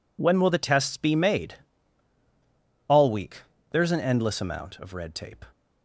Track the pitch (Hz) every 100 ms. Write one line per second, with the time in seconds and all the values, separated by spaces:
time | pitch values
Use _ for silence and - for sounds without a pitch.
0 | _ - 160 185 185 165 - 143 - -
1 | 156 156 185 165 82 - _ _ _ _
2 | _ _ _ _ _ _ _ _ - 147
3 | 139 107 90 - - _ _ 156 170 170
4 | 131 123 113 - 95 76 78 - 90 92
5 | 82 - - - - _ _ _